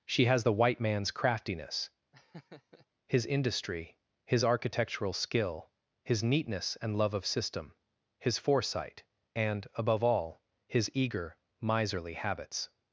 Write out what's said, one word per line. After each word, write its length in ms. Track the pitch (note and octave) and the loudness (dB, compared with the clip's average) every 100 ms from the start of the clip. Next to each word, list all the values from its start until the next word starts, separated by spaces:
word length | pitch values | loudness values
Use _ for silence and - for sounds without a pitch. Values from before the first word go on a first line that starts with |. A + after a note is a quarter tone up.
She 200 | - - | -2 2
has 180 | A#2+ B2+ | 4 4
the 100 | A2 | 4
white 300 | G#2 A#2+ - | 4 4 4
man's 300 | A2 G#2 G2 | 0 0 -2
craftiness, 800 | - C3 A2 - E2+ C#2+ - - _ _ - _ - _ D3+ _ - _ _ _ | 0 0 0 -4 -6 -6 -8 -10 _ _ -20 _ -20 _ -20 _ -20 _ _ _
his 180 | B2+ | 0
industry, 720 | A2+ C#3 B2 - - E2+ E2 _ _ _ | 2 0 0 -2 -4 -6 -8 _ _ _
his 200 | - B2 | 0 2
architectural 680 | A#2 A#2+ B2 - A2+ - G2+ | 4 2 0 -2 -2 -2 -4
skill, 560 | - - A#2+ G2 D#2+ - _ _ _ | -4 -2 0 0 -4 -14 _ _ _
his 200 | - A2+ | -2 0
neatness 540 | A2+ D3 C3+ F#2+ - - | 2 0 0 -4 -4 -6
and 160 | A2+ G#2 | -4 0
love 160 | G#2+ | 0
of 120 | G2+ | 0
system, 480 | - A#2+ - F#2 D2+ _ _ _ _ _ | -2 -4 -4 -8 -10 _ _ _ _ _
his 180 | B2+ - | -2 -2
foresight; 680 | - C#3 - G#2 D2 - _ _ _ | 2 2 2 -4 -6 -14 _ _ _
and, 320 | A2+ A2 G#2 G2 | -2 -2 -2 -6
above 280 | - A#2 A2 | -2 0 2
all, 380 | A#2+ G#2+ E2 - _ _ _ | 4 2 -2 -10 _ _ _
his 240 | A#2+ G#2+ | 0 2
eager, 420 | C3+ B2+ G#2 E2 - _ _ | 0 0 -2 -6 -12 _ _
miserly 520 | A2 A2+ G#2+ G2 E2+ | 0 2 0 -2 -6
habits. 560 | F#2 G#2 F2+ C#2+ - - _ _ | -6 -4 -4 -6 -10 -10 _ _